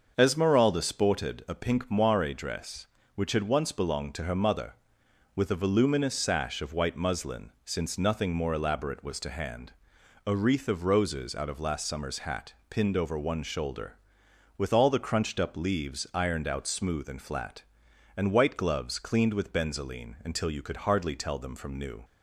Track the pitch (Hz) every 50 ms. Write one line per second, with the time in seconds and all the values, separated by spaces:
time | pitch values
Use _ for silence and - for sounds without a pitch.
0 | _ _ _ - 127 135 139 156 160 160 151 127 117 107 85 85 82 - - -
1 | 104 101 98 - - 65 62 60 - - 82 - - 123 123 123 - - 101 101
2 | 110 110 110 101 82 71 69 - - 67 58 - - - - - - _ _ _
3 | _ _ _ - 101 - - 113 101 104 127 147 156 - - - 95 85 76 73
4 | 71 71 69 - 80 90 90 92 101 107 98 73 58 55 - _ _ _ _ _
5 | _ _ _ _ _ _ _ 98 98 - 104 85 98 98 98 110 123 143 143 143
6 | 143 131 - - - - 90 78 65 62 - - 82 71 80 82 85 85 - 76
7 | 87 92 92 85 - 69 62 53 50 - _ _ _ - - 92 82 - - -
8 | 92 104 110 - 107 92 85 82 82 82 80 78 76 76 76 69 73 71 67 -
9 | - 73 69 - - 73 67 - 76 67 58 58 62 - - _ _ _ _ _
10 | - - _ - _ 104 101 101 101 120 139 139 - - 104 82 85 92 98 107
11 | 104 90 78 67 62 64 - - 76 73 69 71 78 76 76 - - - - 76
12 | 71 67 - - - 82 65 53 - - - - _ _ - 117 107 101 95 92
13 | 85 78 80 76 73 82 82 80 76 - - 85 78 69 62 55 52 50 - _
14 | _ _ _ _ _ _ _ _ _ _ _ - 98 - 117 113 127 139 135 123
15 | - - - 107 107 - - - 90 - - 80 82 95 98 82 73 67 67 71
16 | - - - 90 90 90 85 80 73 73 67 67 - - - - 98 90 85 73
17 | 67 - 65 65 - - 76 65 58 52 - - _ _ _ _ _ _ _ _
18 | _ _ - - 98 98 95 117 135 139 - - 95 85 73 69 62 60 - -
19 | - - - 113 113 113 104 101 92 - - 85 80 78 - - 71 64 64 62
20 | 60 57 57 - - 82 78 - 95 82 76 71 69 - - - - 104 101 101
21 | 90 80 71 67 - 80 73 65 64 65 64 - - 73 67 69 69 67 57 55
22 | - _ _ _